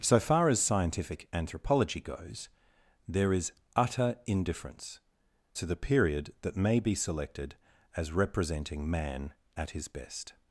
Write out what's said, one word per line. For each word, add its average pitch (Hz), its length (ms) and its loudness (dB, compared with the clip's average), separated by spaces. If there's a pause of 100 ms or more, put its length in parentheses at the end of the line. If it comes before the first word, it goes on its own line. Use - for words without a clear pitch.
So 120 160 6
far 165 300 4
as 120 100 4
scientific 90 720 0
anthropology 87 680 0
goes - 480 -12 (580)
there 95 240 2
is 90 200 0 (240)
utter 120 500 2
indifference 87 760 -4 (560)
to - 100 -4
the 82 100 0
period 82 680 2
that - 160 -4
may 107 220 4
be 113 160 2
selected 73 600 -6 (400)
as 80 160 -4
representing 78 800 0
man 73 440 -2 (220)
at 80 160 -4
his 76 160 -8
best. - 460 -14 (180)